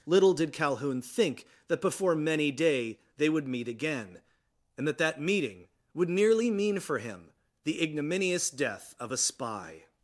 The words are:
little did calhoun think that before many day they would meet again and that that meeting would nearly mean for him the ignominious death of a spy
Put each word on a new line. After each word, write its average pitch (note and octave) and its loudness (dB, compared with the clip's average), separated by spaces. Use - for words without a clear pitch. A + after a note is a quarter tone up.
little F#3 6
did D#3 0
calhoun C#3 -2
think D#3+ -2
that D#3+ 0
before F#3 2
many D3+ 0
day B2+ 0
they D3+ 4
would D#3 0
meet B2 -4
again A#2 -6
and C3+ -2
that D3 -2
that D#3 0
meeting C#3+ -2
would E3+ 0
nearly A3 4
mean G3+ 0
for D3 -4
him G2 -12
the E3 -2
ignominious E3+ -2
death B2 -4
of A#2+ -6
a B2+ -4
spy F2+ -6